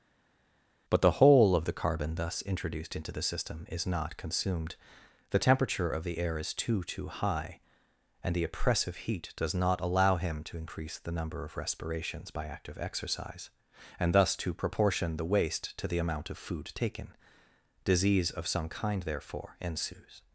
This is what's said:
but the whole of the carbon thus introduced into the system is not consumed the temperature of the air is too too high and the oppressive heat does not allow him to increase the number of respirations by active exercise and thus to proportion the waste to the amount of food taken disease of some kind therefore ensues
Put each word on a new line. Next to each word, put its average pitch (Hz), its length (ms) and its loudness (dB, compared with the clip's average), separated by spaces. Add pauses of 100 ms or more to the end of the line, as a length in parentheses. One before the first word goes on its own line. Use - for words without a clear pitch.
(880)
but 87 120 4
the 87 160 6
whole 127 400 10
of 80 80 2
the 85 80 -2
carbon 82 440 -2
thus 85 260 -4
introduced 85 540 -4
into 80 160 -6
the 80 100 -4
system 82 480 -6
is 85 180 -4
not 80 300 -2
consumed 85 580 -2 (560)
the 98 80 4
temperature 127 500 4
of 80 140 -2
the 85 160 -4
air 82 180 0
is 78 160 -6
too 104 300 0
too - 240 -8
high - 520 -4 (600)
and 87 140 0
the 85 80 2
oppressive - 540 2
heat - 380 -6
does 82 160 -2
not 92 280 2
allow 92 380 2
him 80 260 -2
to - 140 -10
increase - 420 -8
the 85 100 -8
number 80 340 -4
of 78 140 -8
respirations 80 720 -6
by 78 160 -6
active 76 320 -10
exercise - 720 -8 (480)
and 85 160 2
thus 95 220 6
to 87 180 -4
proportion 92 640 0
the 82 100 -2
waste 90 520 0
to 92 100 -6
the 87 100 -2
amount 80 320 -2
of - 80 -8
food - 380 -8
taken - 400 -6 (680)
disease 95 460 4
of - 160 -6
some 82 220 -2
kind 104 340 -2
therefore 76 580 -6
ensues - 640 -8 (120)